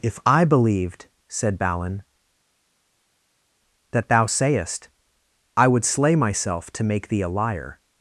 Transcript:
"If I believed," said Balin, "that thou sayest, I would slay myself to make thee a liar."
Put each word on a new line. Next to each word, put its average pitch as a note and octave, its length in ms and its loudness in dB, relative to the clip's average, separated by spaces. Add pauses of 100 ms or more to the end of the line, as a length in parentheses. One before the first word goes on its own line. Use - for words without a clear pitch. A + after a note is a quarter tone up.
"If - 240 -6
I D3+ 200 4
believed," A2 640 0 (200)
said G2+ 300 -4
Balin, F2+ 460 -4 (1900)
"that A2+ 160 -2
thou A#2 180 4
sayest, B2 680 -4 (640)
I B2 120 6
would B2 160 2
slay D3 320 0
myself G2+ 560 -2
to - 120 -6
make G#2+ 260 -2
thee G#2 120 0
a F2 80 -4
liar." F#2 500 -6 (220)